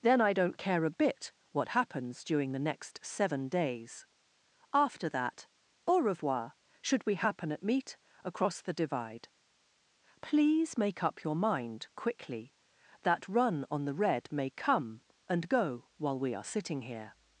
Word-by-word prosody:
"Then 245 0 +7
I 205 -2 +6
don't 185 -2 +2
care 180 -4 +1
a 160 - +3
bit 290 - +1 0.2
what - - 0
happens 135 - -1
during 145 -4 +1
the 135 - -3
next 150 0 -4
seven 145 -10 -1
days. 125 -10 -2 0.7
After 285 -2 +3
that, - - -3 0.4
au 360 +1 +7
revoir, 145 - 0 0.3
should 265 - +1
we 210 - +2
happen 185 -4 0
at 150 - -5
meet 245 +7 -1 0.3
across 185 0 -1
the 180 - -4
divide. 120 -8 -4 0.9
Please 305 +1 +4
make 205 -5 0
up 160 - 0
your 155 -1 -1
mind 130 - -1
quickly. 130 - -5 0.5
That 170 -1 +2
run 210 - +2
on 145 -1 -2
the 140 - -2
red 145 -7 +1
may 140 -3 -1
come 120 -3 0 0.3
and 175 -2 0
go 170 - +1
while 140 -3 -1
we 130 -2 -1
are - - -7
sitting 165 - -4
here." 115 -2 -10
165 Hz, 155 wpm, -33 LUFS, 135-210 Hz, 0.9 s, Then